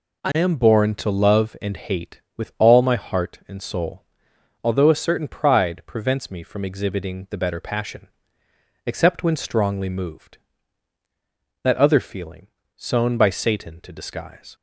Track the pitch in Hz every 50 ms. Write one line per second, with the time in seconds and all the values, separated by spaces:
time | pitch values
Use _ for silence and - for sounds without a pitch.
0 | _ _ _ _ - - 139 160 175 190 165 120 117 110 110 107 104 107 107 -
1 | - 107 98 98 101 101 104 110 110 107 - - 107 104 98 - - - 101 87
2 | - _ - _ _ _ _ - 110 - _ _ 107 117 120 123 127 127 123 107
3 | - - - 92 87 - - - _ - 98 95 - - - 92 85 82 - -
4 | _ _ _ _ _ _ _ _ _ _ _ _ - 123 113 131 143 156 151 -
5 | - - 175 156 156 - - - - 147 131 110 95 87 85 - _ - - 117
6 | 107 131 135 139 - - 98 87 82 _ - 104 98 95 95 98 101 98 90 101
7 | 92 95 92 95 95 _ 101 90 95 90 85 85 - - 107 107 107 - - -
8 | - _ _ _ _ _ _ _ _ _ _ _ _ _ _ _ _ 120 - -
9 | - 180 - - - 170 160 - - - - 113 104 101 101 98 98 95 92 95
10 | 92 85 76 - _ _ - _ _ _ _ _ _ _ _ _ _ _ _ _
11 | _ _ _ _ _ _ _ _ _ _ _ _ _ 127 123 - 135 151 151 127
12 | - - - 95 85 80 82 80 - _ _ _ _ _ _ _ - - 127 120
13 | 117 120 120 113 110 98 - - - 117 110 101 - 82 82 82 - - 82 78
14 | - - - 85 82 82 78 - _ - - _